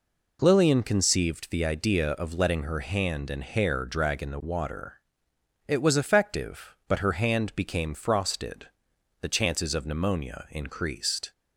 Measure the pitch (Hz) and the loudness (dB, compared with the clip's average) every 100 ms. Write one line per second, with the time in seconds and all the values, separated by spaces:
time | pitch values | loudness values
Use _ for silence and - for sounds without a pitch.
0 | _ _ _ _ 151 196 170 131 110 104 | _ _ _ _ 6 8 6 4 2 0
1 | - 95 85 78 - 85 80 78 110 92 | 2 2 2 -2 -4 -2 0 0 2 2
2 | 76 71 85 85 90 82 73 78 71 98 | 2 0 -4 0 2 2 -2 -6 -4 -2
3 | 95 76 71 69 69 113 98 65 64 80 | -2 -2 -6 -8 -4 0 0 0 -4 -2
4 | 78 71 71 71 76 85 76 - - - | -2 -2 -6 -8 -6 -4 -4 -8 -14 -18
5 | _ _ _ _ _ _ - 139 156 143 | _ _ _ _ _ _ -4 2 4 2
6 | 139 208 202 73 58 - - _ _ 92 | 4 4 4 -6 -8 -12 -20 _ _ 2
7 | 98 92 117 113 107 - 92 90 78 76 | 2 2 0 2 0 -4 -2 -2 -2 -4
8 | - 104 95 - - - - _ _ _ | 0 2 0 -6 -8 -10 -20 _ _ _
9 | _ _ 82 - 101 82 80 76 78 76 | _ _ -4 0 0 0 -2 -4 -2 -2
10 | 95 90 65 - - 78 71 - 85 62 | 0 -2 -4 -10 -10 -10 -10 -6 -6 -4
11 | - - - _ _ | -4 -4 -8 _ _